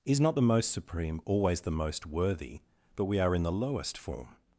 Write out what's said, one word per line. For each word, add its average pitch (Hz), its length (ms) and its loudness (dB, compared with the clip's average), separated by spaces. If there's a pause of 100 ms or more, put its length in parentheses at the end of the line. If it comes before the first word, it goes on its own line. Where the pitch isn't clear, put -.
Is 139 160 2
not 156 160 4
the 143 80 2
most 113 300 4
supreme 80 540 -4
always 98 340 2
the - 100 -6
most 78 360 -2
worthy? 80 560 -4 (340)
but 104 80 -2
we 98 160 0
are 90 160 4
in 87 80 2
the 82 80 0
lowest 117 460 -4
form. 62 380 -10 (220)